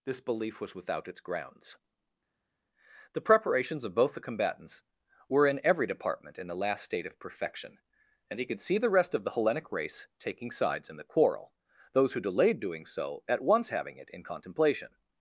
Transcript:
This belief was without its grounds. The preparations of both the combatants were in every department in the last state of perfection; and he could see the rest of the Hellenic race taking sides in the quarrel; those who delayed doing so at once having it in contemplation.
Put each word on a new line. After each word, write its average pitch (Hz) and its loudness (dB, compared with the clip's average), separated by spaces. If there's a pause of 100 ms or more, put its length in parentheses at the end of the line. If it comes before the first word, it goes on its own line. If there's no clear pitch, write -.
This 131 -4
belief 113 -4
was 98 -8
without 85 -4
its 90 -12
grounds. - -8 (1400)
The 156 -2
preparations 131 4
of 90 -6
both 120 4
the - -8
combatants - -4 (460)
were 143 6
in 139 2
every 160 4
department 90 -4
in 90 -10
the 87 -8
last 101 -2
state 85 -4
of - -12
perfection; - -8 (520)
and 104 -6
he 123 -4
could 107 -4
see 196 0
the 233 2
rest 185 4
of 110 -2
the 98 -2
Hellenic 117 0
race 80 -6 (140)
taking 113 -8
sides 76 -2
in 80 -14
the - -12
quarrel; 101 2 (420)
those 135 4
who 127 -4
delayed 120 2
doing 82 -6
so 73 -6
at 120 0
once 220 2
having 73 -4
it 67 -18
in 90 -14
contemplation. 95 0 (260)